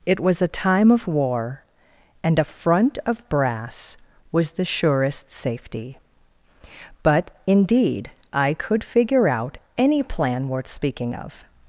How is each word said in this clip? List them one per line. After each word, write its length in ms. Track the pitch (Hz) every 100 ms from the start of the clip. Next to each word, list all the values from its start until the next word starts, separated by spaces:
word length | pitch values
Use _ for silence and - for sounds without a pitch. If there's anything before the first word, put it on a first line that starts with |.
It 140 | - 190
was 220 | 180 175
a 60 | 180
time 420 | - 190 185 220
of 180 | 240 -
war, 540 | 151 131 123 117 135 _ _ _ _ _ _
and 160 | 165 156
a 40 |
front 540 | 147 - 170 170 247 -
of 220 | - 226 _
brass 720 | 147 131 113 117 - - - - _ _
was 200 | 165 160
the 140 | -
surest 640 | 180 - 165 135 135 - -
safety. 680 | - 135 117 - 113 120 135 _ _ _ _ _ _ - - - -
But, 280 | 160 151 - _
indeed, 640 | - 196 196 240 196 107 110 _ _
I 220 | 139 139
could 300 | 151 - 220
figure 440 | - 233 233 269 190
out 300 | 120 123 - _ -
any 260 | 269 302
plan 440 | 269 - 135 127 135
worth 200 | 131 -
speaking 480 | - 147 - 120
of. 340 | - - - - _